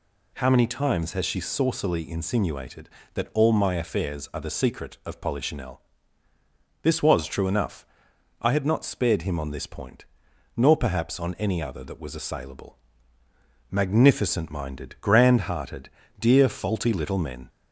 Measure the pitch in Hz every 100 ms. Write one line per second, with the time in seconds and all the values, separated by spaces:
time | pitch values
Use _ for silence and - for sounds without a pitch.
0 | _ _ _ - 127 127 117 - 139 92
1 | 82 95 87 92 - - 131 - 95 85
2 | 80 82 - 120 92 71 65 - 76 -
3 | - - 90 110 113 110 98 87 80 104
4 | 76 73 - 82 78 - 127 - - -
5 | - - 85 71 - 73 65 67 _ _
6 | _ _ _ _ _ _ _ _ 160 160
7 | 151 104 76 - 95 101 76 - _ _
8 | _ _ _ _ 120 143 139 160 - -
9 | 123 101 85 85 76 73 - - 64 -
10 | - _ _ _ _ - 131 156 113 90
11 | 80 - 87 90 104 87 71 65 65 -
12 | 76 76 - 69 65 65 - _ _ _
13 | _ _ _ _ _ _ _ 98 98 107
14 | 135 135 98 - 78 73 67 67 65 -
15 | 101 110 127 123 95 82 69 67 - _
16 | _ - 113 135 131 - 92 107 120 98
17 | 76 98 76 62 60 _ _